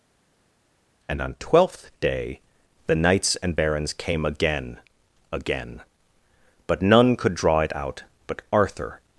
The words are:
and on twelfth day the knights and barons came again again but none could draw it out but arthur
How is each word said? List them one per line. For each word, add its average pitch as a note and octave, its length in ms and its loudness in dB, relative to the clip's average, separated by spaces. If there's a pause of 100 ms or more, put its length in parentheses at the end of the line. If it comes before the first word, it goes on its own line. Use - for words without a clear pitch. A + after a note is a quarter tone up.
(1080)
and D2 140 -6
on - 180 -6
twelfth - 500 0 (100)
day C2 400 -4 (480)
the - 80 2
knights F2 400 2
and F2+ 200 -4
barons D2+ 400 -2
came D#2+ 320 -4
again D2 520 -2 (540)
again - 500 -6 (880)
but E2+ 140 0
none A#2 340 6
could G2+ 180 0
draw D#2+ 260 2
it D#2 160 -2
out C#2+ 280 -8 (240)
but - 140 -8 (100)
arthur - 480 0 (180)